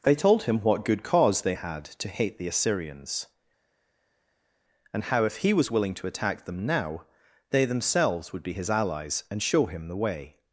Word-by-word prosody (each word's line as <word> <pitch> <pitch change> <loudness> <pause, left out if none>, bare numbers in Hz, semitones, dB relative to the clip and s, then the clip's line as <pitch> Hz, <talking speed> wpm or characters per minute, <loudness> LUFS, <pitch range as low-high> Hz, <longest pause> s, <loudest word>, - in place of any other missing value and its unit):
They 140 - +6
told 200 +8 +5
him 115 -1 +1
what 105 -1 +2
good 110 -2 +1
cause 105 - +4
they 95 - +1
had 85 -4 -7
to - - -8
hate - - -3
the 90 - -6
Assyrians, 80 -9 -1 1.7
and 110 - -4
how 120 -4 +2
if 110 - -2
he 200 +2 +3
was 150 - +3
willing 105 -4 0
to 95 - -7
attack 95 - -3
them 90 +3 -7
now, 80 -7 -2 0.5
they 135 -1 +5
themselves 95 -8 +1
would 95 - -9
be 90 - -5
his 95 +1 -6
allies 90 -9 -1
and 105 +1 -5
show - - +4
him 80 0 -10
the 90 - -8
way. 100 -10 -4
100 Hz, 190 wpm, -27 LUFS, 85-115 Hz, 1.7 s, They